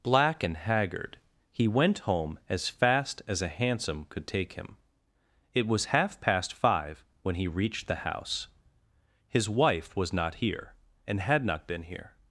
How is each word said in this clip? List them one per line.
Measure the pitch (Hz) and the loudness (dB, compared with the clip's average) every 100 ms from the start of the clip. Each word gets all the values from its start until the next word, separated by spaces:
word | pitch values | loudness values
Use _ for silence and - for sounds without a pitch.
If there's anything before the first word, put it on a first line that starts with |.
Black | 123 131 147 160 | 4 4 4 0
and | 85 80 | -4 -2
haggard, | 110 110 98 - - - _ _ _ | 0 0 0 -4 -8 -14 _ _ _
he | - 113 | 0 2
went | 117 175 196 - | 4 2 2 0
home | 90 78 82 - | 0 0 -8 -4
as | 95 - | -4 -4
fast | - 123 131 139 - - | 2 4 4 0 -10 -4
as | 92 | -2
a | 87 | -2
hansom | - 123 117 - 76 | 0 0 0 -2 -6
could | 76 - | -6 -8
take | - 98 90 | -4 -4 -4
him. | - - - _ _ _ _ _ _ _ | -8 -12 -16 _ _ _ _ _ _ _
It | 123 110 | 0 2
was | 110 - | 0 2
half | 143 196 - | 2 2 0
past | - 92 - | 2 2 0
five | - 123 90 73 78 _ _ | 0 2 2 -2 -12 _ _
when | 95 | -2
he | 90 92 | 0 0
reached | 85 110 - | 0 0 -2
the | - 85 | -6 -4
house. | 82 - - - - _ _ _ _ _ _ _ _ | -4 -6 -6 -8 -8 _ _ _ _ _ _ _ _
His | 123 110 | 0 2
wife | 110 151 87 - | 4 4 2 -2
was | - 90 | -4 0
not | 90 82 | 0 -2
here, | - 113 - - - _ _ | -2 -2 -2 -10 -20 _ _
and | - 104 | -6 -4
had | 95 151 | 0 0
not | 117 78 - | 2 -4 -4
been | 85 | -8
here. | 82 90 - _ _ | -8 -14 -14 _ _